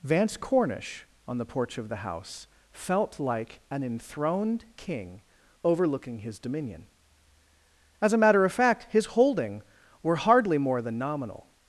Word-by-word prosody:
Vance 195 +9 +2
Cornish, 255 +2 -1 0.2
on 125 - -5
the 120 - -4
porch 125 +1 -5
of 110 -3 -8
the 115 - -6
house, 85 -5 -10 0.2
felt 190 -2 -2
like 120 -5 -4
an 140 0 -4
enthroned 165 - -3
king 100 - -9 0.4
overlooking 150 -9 0
his 110 -2 -11
dominion. 130 -3 -8 1.2
As 215 +1 +4
a - - +5
matter 215 -3 +7
of 185 - 0
fact, 245 -1 +3
his 220 -1 +3
holding 225 - +2 0.4
were 165 +1 +2
hardly 210 - +5
more 130 -3 0
than 115 -1 -6
nominal. 135 -2 -6
150 Hz, 145 wpm, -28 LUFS, -, 1.2 s, matter